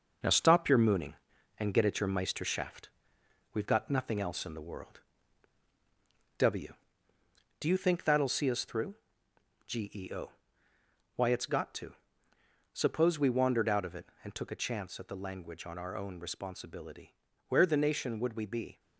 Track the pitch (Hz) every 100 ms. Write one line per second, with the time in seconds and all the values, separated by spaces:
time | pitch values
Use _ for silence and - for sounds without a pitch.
0 | _ _ - - - 170 - 127 113 98
1 | 71 - _ _ _ _ 104 101 104 -
2 | 98 95 92 - - - 71 - - _
3 | _ _ _ _ _ 107 98 113 - 139
4 | - 104 92 - 90 80 80 73 69 -
5 | _ _ _ _ _ _ _ _ _ _
6 | _ _ _ _ 120 98 76 - _ _
7 | _ _ _ _ _ _ 156 185 185 175
8 | - 151 139 - 139 120 - 113 156 -
9 | _ _ _ _ _ _ - 120 101 104
10 | 92 95 76 _ _ _ _ _ _ _
11 | _ - 120 123 - 143 - - - -
12 | _ _ _ _ _ _ _ - 143 -
13 | 170 156 139 120 127 117 107 104 90 87
14 | - _ 107 - 127 - - 113 92 -
15 | 92 95 95 95 85 82 87 87 90 104
16 | 98 90 82 - 95 90 85 87 80 73
17 | - _ _ _ _ 131 175 147 147 147
18 | 131 110 120 113 104 117 82 - _